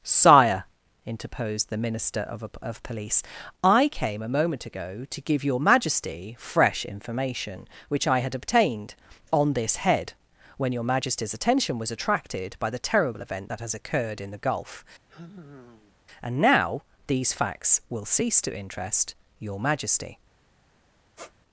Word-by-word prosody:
"Sire," - - +8 0.4
interposed 110 -1 -5
the 110 - -5
minister 115 0 -3
of - - -9 0.2
of 115 0 -10
police, 110 -3 -1 0.4
"I 230 +10 +7
came 110 - -5
a 120 +5 -4
moment 150 -3 0
ago 95 +6 -9
to 145 - -8
give 145 -1 -1
your 135 -3 0
majesty 140 - +2
fresh - - +2
information 115 -1 -6 0.2
which 145 -1 -1
I 130 -1 +4
had 130 +1 -4
obtained 130 - +1 0.4
on 145 0 +3
this 115 -3 0
head, - - 0 0.4
when 130 -2 -2
your 120 -1 -4
majesty's 125 -3 -1
attention 240 - +1
was 115 0 -4
attracted 95 -3 -3
by 110 - -2
the 125 - -7
terrible 115 -3 0
event 95 0 -9
that 110 - -8
has 115 -1 -4
occurred 110 -1 -4
in 100 +1 -10
the 105 - -13
gulf, - - -4 1.4
and - - -4
now - - +4 0.2
these 130 -3 +1
facts - - +2
will 115 -4 -8
cease 225 - +4
to - - -6
interest 95 -1 -2 0.2
your 100 -1 -9
majesty." 140 -6 -1
115 Hz, 140 wpm, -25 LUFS, 105-135 Hz, 1.4 s, Sire